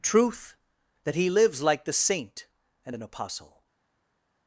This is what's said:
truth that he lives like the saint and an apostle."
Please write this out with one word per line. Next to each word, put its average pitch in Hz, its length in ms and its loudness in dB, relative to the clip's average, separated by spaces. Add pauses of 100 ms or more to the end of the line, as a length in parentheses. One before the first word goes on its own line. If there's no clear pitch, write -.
truth - 540 0 (480)
that 147 120 -4
he 180 140 0
lives 180 340 2
like 151 240 0
the 147 80 -2
saint - 540 -2 (380)
and 120 120 -10
an 113 100 -10
apostle." - 600 -12 (840)